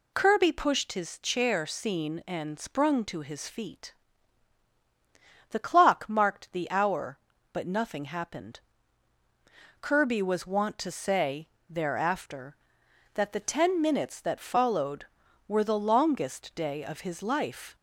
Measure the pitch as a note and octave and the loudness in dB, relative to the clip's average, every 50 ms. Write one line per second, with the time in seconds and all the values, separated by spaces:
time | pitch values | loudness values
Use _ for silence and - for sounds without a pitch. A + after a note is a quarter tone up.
0 | _ _ _ - - G4 G#4 G#4 F#4 E4 - - - D4 C#4 - - - - G3 | _ _ _ 4 6 6 6 6 6 2 2 2 0 0 0 0 -2 -4 -6 -8
1 | E3 - - - - - - B3 B3 B3 G#3+ E3+ D#3 - - - - A3+ F#3+ E3 | -8 -8 -12 -8 -6 -4 0 0 2 2 2 0 -2 -4 -8 -6 -4 -2 -2 0
2 | D#3 D3+ D#3+ E3 - - F#3 E3 D3+ D3+ D3+ - - - _ C4+ C#4+ D#4 C#4+ B3 | -2 -2 -4 -6 -8 -8 -8 -6 -6 -6 -8 -10 -12 -6 _ 2 2 4 4 2
3 | G#3+ - - D#3+ D3 C3+ D3+ C#3+ - - - - A3 D#3+ - _ - - _ _ | 0 -2 -6 -8 -8 -8 -10 -10 -10 -10 -8 -8 -10 -10 -10 _ -18 -20 _ _
4 | _ _ _ _ _ _ _ _ _ _ _ _ _ _ _ _ _ _ _ _ | _ _ _ _ _ _ _ _ _ _ _ _ _ _ _ _ _ _ _ _
5 | _ _ _ _ _ - - - _ _ - A3 - - - F4 F4+ C4+ F3 - | _ _ _ _ _ -20 -20 -20 _ _ -8 -6 -6 4 8 8 8 8 6 4
6 | - - G#3+ G#3+ G#3 G3+ G3 - - _ - F3+ E3+ - F#3 G3 G3+ G#3 F3+ C#3+ | -4 -2 2 4 4 4 2 -2 -20 _ -6 -6 -4 0 0 2 2 2 0 -2
7 | C3 A#2+ - _ _ _ _ _ _ _ _ - - F3 F#3 G#3+ A3+ - - C#3+ | -4 -8 -12 _ _ _ _ _ _ _ _ -6 -6 -2 -2 -2 -2 -4 -6 -10
8 | C#3+ C3+ E3+ F3 E3+ _ - C#3 F2+ G#2+ - - _ _ _ _ _ _ _ _ | -8 -8 -6 -8 -8 _ -10 -14 -14 -14 -18 -20 _ _ _ _ _ _ _ _
9 | _ _ _ _ _ _ _ _ _ _ _ - - - _ _ - - C#4+ D4 | _ _ _ _ _ _ _ _ _ _ _ -20 -20 -20 _ _ -2 2 2 2
10 | D4+ B3 A#3 G#3 F#3+ F#3 F#3 E3+ - F#3 F#3+ G3+ G#3 G#3+ - - - - - - | 4 2 2 0 0 0 0 -2 -2 -2 -2 0 0 -2 -4 -8 -10 -10 -10 -6
11 | - - G3 F#3+ D#3+ C#3 C3+ D3+ D#3 _ _ _ _ _ E3 E3+ D#3+ D3 C3 A2 | -2 0 2 2 2 0 -2 -6 -10 _ _ _ _ _ -4 -2 -2 0 0 0
12 | D3+ E3+ F#3 - - _ - C3+ B2+ C#3 - _ _ _ _ _ _ _ _ _ | 0 0 0 -2 -6 _ -14 -14 -14 -16 -18 _ _ _ _ _ _ _ _ _
13 | _ _ _ - G3+ G3+ - G#3 - - - C#4 E4 F4+ F#4+ E4+ D4+ D#4 D4 G3+ | _ _ _ -2 -2 -2 -2 -6 -6 -4 2 2 2 4 4 2 2 2 2 0
14 | C3 - - - _ F3 D3+ - - - - B3 B3+ B3 G#3+ E3 C#3 C#3 C#3+ C#3+ | 0 -4 -6 -6 _ -4 -4 -4 -6 0 2 2 2 4 2 0 0 -2 -6 -10
15 | - _ _ _ _ _ _ _ _ - G3+ G#3+ G#3+ G#3+ G#3+ G#3 G#3 G#3+ A3 B3 | -14 _ _ _ _ _ _ _ _ -2 0 0 2 2 0 0 2 4 4 6
16 | D4+ E4 C#4 - D3 C3 - - - - _ - D#3+ D3 C#3+ D3+ C3+ A#2 D#3 - | 6 4 2 0 -2 -6 -6 -12 -16 -12 _ -4 -4 -4 -4 -6 -8 -8 -10 -8
17 | - F#3+ E3+ - F#3+ G#3+ C4+ D4+ A#3+ B2 B2+ - - - - _ | -8 -8 -8 -6 -4 -4 -2 -2 -2 -4 -6 -12 -16 -18 -18 _